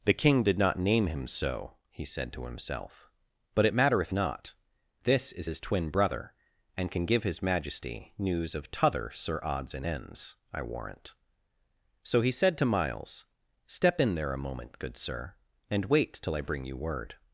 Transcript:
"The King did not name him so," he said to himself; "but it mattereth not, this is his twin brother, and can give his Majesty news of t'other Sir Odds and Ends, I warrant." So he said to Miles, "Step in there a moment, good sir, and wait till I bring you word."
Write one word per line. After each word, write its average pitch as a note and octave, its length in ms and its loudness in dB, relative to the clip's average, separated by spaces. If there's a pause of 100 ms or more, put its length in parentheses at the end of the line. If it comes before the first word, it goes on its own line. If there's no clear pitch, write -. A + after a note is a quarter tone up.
"The G2+ 80 6
King C#3 300 6
did G2 140 4
not F#2+ 220 4
name G#2 280 4
him C#2+ 200 -2
so," B1 500 -4 (120)
he - 160 -8
said - 280 -2
to B1 120 -8
himself; B1 600 -8 (460)
"but G#2+ 140 4
it G2+ 60 2
mattereth A#2 420 2
not, F#2+ 420 -2 (480)
this C3 300 2
is D#2+ 140 -6
his D#2+ 140 -4
twin F2 300 -2
brother, F#2+ 460 0 (420)
and F#2 140 -2
can F2 160 -2
give A2+ 160 2
his F2+ 180 -2
Majesty D#2 800 -4
news E2+ 360 0
of D2 160 -6
t'other A#1 380 0
Sir - 340 -4
Odds C#2 300 -4
and C#2+ 140 -4
Ends, - 500 -4 (180)
I D2 100 -6
warrant." A1+ 520 -10 (880)
So - 180 4
he B2 120 2
said F#3 240 2
to C#3+ 80 2
Miles, E2+ 600 0 (420)
"Step - 340 2
in A2 140 4
there D2 180 -2
a C2+ 60 -4
moment, C2 400 -8
good B1+ 180 -6
sir, B1+ 380 -6 (360)
and G2+ 140 0
wait C3+ 300 2
till - 200 -4
I D2+ 60 -2
bring C#2 240 -4
you C2 100 -6
word." C#2 400 -6 (180)